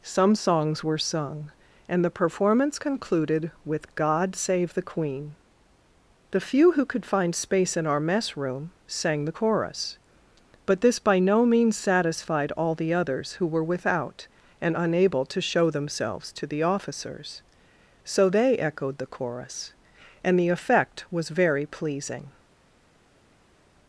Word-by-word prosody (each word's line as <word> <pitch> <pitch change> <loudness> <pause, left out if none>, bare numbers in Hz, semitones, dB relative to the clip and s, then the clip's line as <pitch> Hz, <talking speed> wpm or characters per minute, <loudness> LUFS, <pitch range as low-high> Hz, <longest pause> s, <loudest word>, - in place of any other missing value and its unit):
Some 190 +2 +4
songs 160 -7 +1
were 155 0 -1
sung, 150 -1 -3 0.4
and 175 +1 +1
the 175 - +2
performance 210 - +2
concluded 170 - -1
with 155 0 -6
"God 160 +5 +1
save 180 -4 -1
the 185 - -2
Queen;" 150 -3 -6 1.0
the 195 - +1
few 305 - +6
who 285 -5 +1
could 240 -7 -5
find 180 -4 0
space 185 -2 +1
in 165 -2 -1
our 145 0 +1
mess 185 +4 -1
room 140 +4 -6 0.2
sang 150 -4 -1
the 160 - -4
chorus; 220 +5 -2 0.7
but 195 -2 +2
this 245 -1 +5
by 205 -3 +4
no 205 +6 +5
means 230 -2 +4
satisfied 165 -6 0
all 160 +1 -1
the 165 0 -2
others 170 -7 -2
who 180 - -1
were 160 0 -1
without 175 +2 -2 0.3
and 170 -2 0
unable 170 -4 +2
to 190 - -4
show 170 -2 +2
themselves 145 0 -5
to - - -8
the 150 +2 -3
officers, 190 +4 -4 0.6
so 195 -1 +3
they 230 +5 +4
echoed 145 -3 -4
the 130 - -7
chorus, 125 -2 -9 0.5
and 185 0 +4
the 175 -1 +3
effect 215 +7 +2
was 165 -2 -3
very 155 -3 +2
pleasing. 145 -1 -7
170 Hz, 145 wpm, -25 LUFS, 155-195 Hz, 1.0 s, few